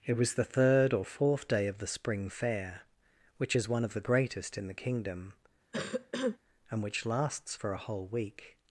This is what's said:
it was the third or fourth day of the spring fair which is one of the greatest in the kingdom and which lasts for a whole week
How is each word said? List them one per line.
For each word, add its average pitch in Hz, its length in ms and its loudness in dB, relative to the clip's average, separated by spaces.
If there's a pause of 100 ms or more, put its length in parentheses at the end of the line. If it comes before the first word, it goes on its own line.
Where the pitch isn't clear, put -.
it 131 120 0
was 117 160 2
the 120 100 0
third 131 500 6
or 95 120 0
fourth 143 420 0
day 104 200 2
of 98 100 -4
the 104 100 -6
spring 98 420 -4
fair 98 520 -4 (560)
which - 180 -2
is 110 140 4
one 117 160 2
of 104 100 -2
the 107 60 -2
greatest 123 560 0
in 101 100 -4
the 95 80 -8
kingdom 98 600 -4 (1400)
and 110 120 -2
which 104 240 -4
lasts 131 500 -2
for 104 180 -4
a 95 60 -4
whole 95 300 -6
week 107 500 -6 (140)